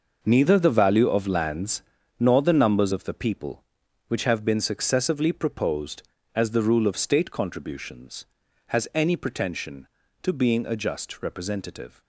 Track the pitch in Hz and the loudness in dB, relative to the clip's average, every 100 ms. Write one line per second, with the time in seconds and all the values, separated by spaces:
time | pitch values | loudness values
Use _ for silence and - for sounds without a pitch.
0 | _ _ - 123 143 196 165 110 98 104 | _ _ 2 4 6 4 4 4 6 6
1 | 120 101 98 90 78 76 104 - _ _ | 4 2 0 -2 -2 -4 -6 -8 _ _
2 | _ _ 120 127 147 160 113 104 101 95 | _ _ 2 4 4 4 4 2 0 -2
3 | - - 117 98 71 - _ _ _ _ | -6 -4 -4 -4 -8 -12 _ _ _ _
4 | _ 117 131 113 110 110 - 104 - 131 | _ -2 0 0 0 -2 -2 -6 -2 0
5 | 127 147 156 - 151 - 92 76 73 - | 0 -2 -2 -2 -6 -2 -2 -2 -6 -12
6 | _ _ _ - 113 113 110 117 107 - | _ _ _ -2 0 2 2 2 2 -2
7 | - 143 180 - 95 85 76 69 - 62 | 0 0 0 -4 -4 -4 -10 -10 -12 -16
8 | 64 - - _ _ _ _ 120 - - | -16 -18 -18 _ _ _ _ -4 -2 -2
9 | 156 175 131 - 95 80 - 69 - _ | 0 -2 -4 -4 -4 -4 -10 -14 -18 _
10 | _ _ - 147 123 117 - 113 101 71 | _ _ -6 0 2 2 -2 -4 -4 -6
11 | - - 87 - 90 104 90 82 62 _ | -12 -8 -8 -6 -6 -6 -6 -12 -16 _